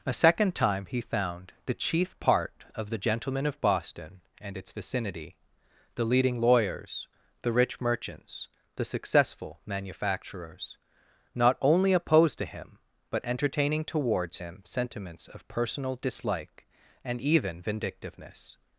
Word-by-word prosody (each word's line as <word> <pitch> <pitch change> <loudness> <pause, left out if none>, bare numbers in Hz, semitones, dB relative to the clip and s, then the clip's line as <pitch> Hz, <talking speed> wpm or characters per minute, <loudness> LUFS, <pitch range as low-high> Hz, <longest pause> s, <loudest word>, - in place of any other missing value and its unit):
A 130 - -1
second 175 - +6
time 100 -2 +1
he 125 - -3
found 90 -5 -4
the - - -1
chief 180 +3 0
part - - +1
of 110 -2 -6
the 115 - -2
gentlemen 120 +6 -1
of 145 -1 -2
Boston 90 -2 -1 0.2
and 100 -1 -8
its 95 0 -8
vicinity, 100 -11 -2 0.6
the 115 - 0
leading 125 +1 +3
lawyers, 115 -3 +2 0.3
the 120 - +1
rich 125 +2 +2
merchants, 120 -2 -3 0.3
the - - -1
successful - - +2
manufacturers, 95 -3 -5 0.6
not 120 +1 +5
only 180 +8 +5
opposed 165 -4 +5
to - - -1
him, - - -13 0.3
but - - -3
entertaining 145 +4 0
towards 115 - 0
him 85 +3 -10
sentiments 105 -10 -4
of - - -16
personal 130 +3 -2
dislike 115 - 0 0.4
and 120 0 -3
even 125 - +2
vindictiveness. 105 +2 -6
120 Hz, 130 wpm, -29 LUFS, 100-135 Hz, 0.6 s, second